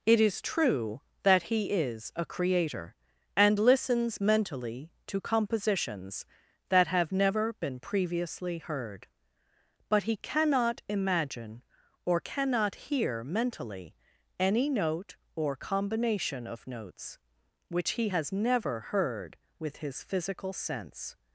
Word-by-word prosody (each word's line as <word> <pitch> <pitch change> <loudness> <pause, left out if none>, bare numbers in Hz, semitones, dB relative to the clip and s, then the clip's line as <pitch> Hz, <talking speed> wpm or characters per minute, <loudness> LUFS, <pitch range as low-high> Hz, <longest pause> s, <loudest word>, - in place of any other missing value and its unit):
It 225 +1 +8
is 215 -3 +4
true 130 - +1 0.2
that 190 -2 +7
he 220 +1 -1
is 125 - -1
a 170 - -2
creator, 175 - -1 0.4
and 205 +1 +7
listens 240 0 +4
mentally 160 - 0
to 195 - -2
compositions 200 - -1 0.5
that 185 -1 +7
have 175 -3 +1
never 195 +4 +2
been 130 - -5
previously 175 +1 -2
heard; 120 - -7 0.8
but 210 -2 +4
he 225 +1 0
cannot 260 -3 +2
imagine, 155 - -1 0.4
or 175 -1 +3
cannot 245 - -1
hear 125 - 0
mentally, 125 - -4 0.4
any 215 +10 +3
note 180 - -1 0.2
or 150 -3 -1
combination 200 - -1
of 115 +2 -10
notes 110 -7 -9 0.5
which 175 +5 -1
he 225 -3 +1
has 180 -3 -1
never 215 - 0
heard 120 - -1 0.2
with 155 -2 -6
his 145 -3 -6
physical 190 +1 -3
sense. - - -6
185 Hz, 120 wpm, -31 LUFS, 140-215 Hz, 0.8 s, It